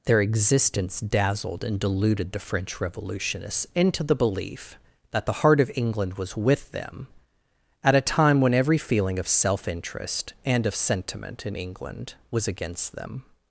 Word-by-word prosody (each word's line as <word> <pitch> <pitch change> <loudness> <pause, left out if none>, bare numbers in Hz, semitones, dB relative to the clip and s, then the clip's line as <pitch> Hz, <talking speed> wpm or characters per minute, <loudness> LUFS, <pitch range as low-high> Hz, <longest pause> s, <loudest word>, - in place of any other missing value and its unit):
Their 115 -4 +5
existence 105 -3 +2
dazzled 105 -1 -1
and 110 -5 -3
deluded 100 -1 0
the 105 - -6
French 95 -1 -6
Revolutionists - - -4
into 175 -1 +2
the 155 0 +2
belief 115 -8 -3 0.3
that - - -2
the - - -3
heart 155 -1 +7
of 140 - +3
England 110 -7 -2
was 95 +2 -7
with 130 +7 +1
them - - -10 0.8
at 135 0 +6
a 135 - +7
time 145 0 +4
when 130 -1 +4
every 135 +6 +4
feeling 100 -10 -1
of 90 - -6
self 95 +4 +3
interest 85 0 -5
and 125 -3 +1
of 105 - -1
sentiment 105 -7 -3
in 105 -1 -6
England 90 -1 -10 0.2
was 115 -2 -1
against 85 -3 -5
them. 130 +4 -11
110 Hz, 160 wpm, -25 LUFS, 95-130 Hz, 0.8 s, heart